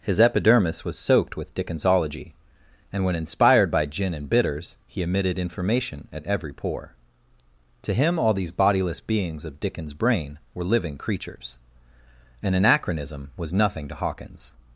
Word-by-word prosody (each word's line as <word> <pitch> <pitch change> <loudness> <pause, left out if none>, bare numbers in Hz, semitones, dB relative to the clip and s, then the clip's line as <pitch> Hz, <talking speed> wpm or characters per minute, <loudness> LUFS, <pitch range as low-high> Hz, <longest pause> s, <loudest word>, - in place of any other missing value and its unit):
His 100 -3 -1
epidermis 110 -5 +5
was - - -2
soaked - - +4
with - - -8
Dickensology, 80 -2 0 0.6
and 95 -1 -1
when 90 -1 +1
inspired 80 -1 +5
by 75 - +2
gin 85 +4 -3
and 75 -1 -8
bitters 75 +4 0
he - - -4
emitted 95 +1 0
information 90 - -2
at 75 +1 -10
every 85 -8 -3
pore. - - -7 0.9
To - - -1
him 165 +8 +2
all 110 -8 +3
these 95 -4 -3
bodiless 95 -2 +2
beings 90 -8 -3
of 75 -2 -10
Dickens' 75 -1 -5
brain 80 - 0 0.2
were 90 - -4
living 90 -7 0
creatures. - - -6 0.8
An 95 - 0
anachronism 80 - +2
was 85 -2 -5
nothing 100 -7 +1
to - - -9
Hawkins. - - -5
90 Hz, 150 wpm, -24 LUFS, 75-100 Hz, 0.9 s, epidermis